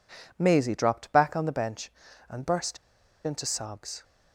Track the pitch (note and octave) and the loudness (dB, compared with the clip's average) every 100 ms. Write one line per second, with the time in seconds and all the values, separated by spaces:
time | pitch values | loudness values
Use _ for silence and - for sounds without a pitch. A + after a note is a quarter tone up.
0 | _ - - - F3+ D#3+ B2 G#2+ A#2 A2+ | _ -20 -20 0 4 4 4 0 0 0
1 | - D3 D3+ E3 D#3 C3+ A2+ G#2+ - _ | 4 4 4 -2 -4 -2 -4 -6 -16 _
2 | - - _ A#2+ C3 F3 - - _ _ | -20 -20 _ -8 -2 -2 -4 -12 _ _
3 | _ _ D#3 D3 - - G#2+ G#2 - - | _ _ -8 -6 -6 -6 -8 -12 -14 -16
4 | _ _ _ | _ _ _